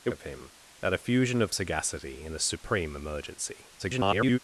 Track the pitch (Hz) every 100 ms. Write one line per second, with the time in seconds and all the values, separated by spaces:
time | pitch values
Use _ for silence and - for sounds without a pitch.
0 | 127 123 - - - - - - - 92
1 | - 123 123 123 104 - 90 78 - 80
2 | 69 65 78 78 - - - 107 80 73
3 | 76 76 71 80 - - - - 95 127
4 | 101 - 131 127